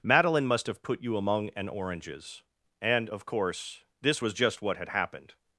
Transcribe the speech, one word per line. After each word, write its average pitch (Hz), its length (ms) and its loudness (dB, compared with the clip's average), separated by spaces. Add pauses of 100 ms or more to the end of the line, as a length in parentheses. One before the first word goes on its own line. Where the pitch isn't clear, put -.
"Madeline 151 440 4
must 120 200 2
have 104 140 -6
put - 200 -4
you 117 160 -2
among 101 320 2
an 98 200 -6
oranges." 85 760 -8 (380)
And, 113 280 2
of 104 180 -8
course, - 600 -2 (180)
this 151 180 2
was 110 120 0
just 113 280 2
what 98 160 -2
had 87 120 -10
happened. 85 460 -4 (240)